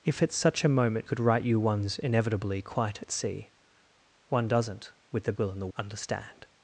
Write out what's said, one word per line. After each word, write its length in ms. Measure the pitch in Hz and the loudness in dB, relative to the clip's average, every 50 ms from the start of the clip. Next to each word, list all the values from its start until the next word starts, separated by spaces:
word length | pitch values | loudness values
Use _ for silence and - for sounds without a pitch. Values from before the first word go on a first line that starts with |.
| _ | _
"If 200 | 165 143 - 165 | -2 2 2 0
at 80 | 156 | 0
such 320 | - - - 165 - - - | 0 2 2 2 2 4 2
a 60 | 151 | 4
moment 400 | 139 131 123 117 110 110 - | 4 4 4 2 2 -2 -4
could 160 | - 117 120 | -4 -4 2
write 240 | 117 120 113 117 110 | 4 4 4 4 2
you 160 | 120 113 110 | 2 2 4
one's 380 | 107 110 107 104 101 101 - - | 4 2 2 2 0 -2 -4 -4
inevitably 640 | - 131 113 113 110 113 107 98 104 101 98 98 | 0 2 4 4 4 2 0 -2 -2 -2 -4 -4
quite 400 | - - - 127 113 104 101 - | -6 -4 -2 -2 -2 -2 -4 -8
at 100 | - - | -10 -8
sea. 400 | - - - 104 95 98 104 _ _ _ _ _ _ _ _ _ _ _ _ _ _ _ _ _ | -6 -4 -4 -4 -4 -6 -10 _ _ _ _ _ _ _ _ _ _ _ _ _ _ _ _ _
One 180 | 135 123 117 | 0 0 2
doesn't, 460 | 110 117 117 117 117 95 110 - - - _ _ _ | 4 2 2 2 0 -6 -12 -14 -18 -20 _ _ _
with 120 | - 113 - | -6 -2 -2
the 100 | - 101 | -2 -2
will 140 | 104 110 95 | 0 -2 -2
in 80 | 92 98 | -2 -6
the 80 | 98 92 - | -8 -6 -6
understand." 720 | - 107 101 101 - - - 110 101 - - - - - _ _ _ | -8 -10 -8 -10 -12 -6 -6 -6 -8 -8 -14 -18 -20 -20 _ _ _